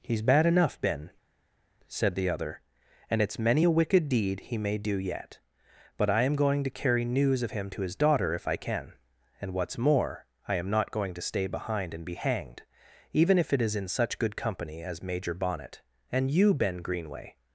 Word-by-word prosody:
"He's 110 -2 -2
bad 145 +7 +6
enough, 170 -3 +3
Ben," 75 +4 -2 0.8
said - - 0
the 95 -1 0
other, - - -4 0.5
"and 115 - +1
it's 105 0 0
many 120 +9 +4
a 175 - +6
wicked 165 -1 +4
deed 100 -7 0
he 120 -2 -5
may 105 0 -1
do 105 -1 -2
yet, 95 -1 -6 0.6
but 105 -1 +2
I 110 +4 +4
am 140 +3 +2
going 140 -1 +2
to 135 - -1
carry 120 -2 +1
news 130 +1 +2
of 115 - -4
him 100 -4 -5
to 95 +1 -6
his 90 -1 -3
daughter 150 - +3
if 85 - -5
I - - +1
can; - - -5 0.5
and 95 -2 -6
what's 90 -1 -3
more, 140 +3 +1 0.2
I 100 - +1
am 90 +2 -3
not 110 +1 +1
going 100 -4 -2
to 90 0 -10
stay 95 - -1
behind 100 -1 -4
and 80 0 -9
be 90 - -5
hanged, - - -3 0.5
even 175 +4 +5
if 170 - 0
it 140 - +3
is 110 -2 +1
in 100 -2 -4
such 120 +5 0
good 110 -3 -1
company 85 -7 -5
as 85 -1 -7
Major 90 -1 -4
Bonnet 90 -7 -5 0.3
and 130 +1 +1
you, 195 +7 +5
Ben 95 -10 0
Greenway." 85 -4 -7
105 Hz, 205 wpm, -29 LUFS, 90-135 Hz, 0.8 s, bad